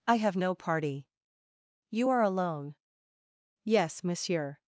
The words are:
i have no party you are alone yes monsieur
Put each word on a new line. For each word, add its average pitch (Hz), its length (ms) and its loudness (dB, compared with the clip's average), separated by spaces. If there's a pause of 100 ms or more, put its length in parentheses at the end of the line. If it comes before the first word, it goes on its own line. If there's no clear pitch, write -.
i 233 80 4
have 214 200 0
no 185 200 0
party 151 540 -2 (800)
you 240 200 0
are 254 140 4
alone 175 540 -2 (880)
yes 208 400 2
monsieur 165 560 -4 (140)